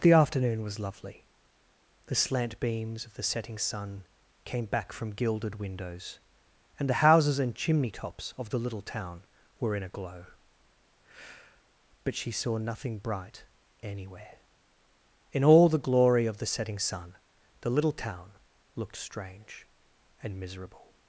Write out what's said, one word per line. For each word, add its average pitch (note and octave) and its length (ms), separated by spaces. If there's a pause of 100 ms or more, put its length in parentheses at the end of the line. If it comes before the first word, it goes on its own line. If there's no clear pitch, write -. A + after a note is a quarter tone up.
The E3+ 120
afternoon B2+ 500
was G#2 160
lovely; G2 480 (800)
the C3+ 80
slant B2 440
beams A2+ 460
of A2+ 80
the - 160
setting A2 300
sun G2+ 480 (380)
came A#2+ 200
back A2 260
from A2 200
gilded G#2+ 480
windows, F#2 580 (640)
and C#3 100
the A#2+ 160
houses D3+ 320
and B2 180
chimney D3 360
tops - 440
of A2+ 140
the B2+ 80
little A#2 240
town F#2 440 (340)
were A2 160
in G2 80
a F#2 100
glow; F2+ 320 (1800)
but C3 120
she - 160
saw A2+ 260
nothing A2 400
bright G#2 480 (380)
anywhere; F#2+ 560 (920)
in C3+ 100
all D#3+ 240
the D3+ 180
glory B2+ 400
of A2 120
the - 80
setting G#2 340
sun F2 380 (420)
the B2 100
little D3 280
town F#2 420 (360)
looked A2 200
strange - 720 (560)
and G2 160
miserable. F#2 540 (140)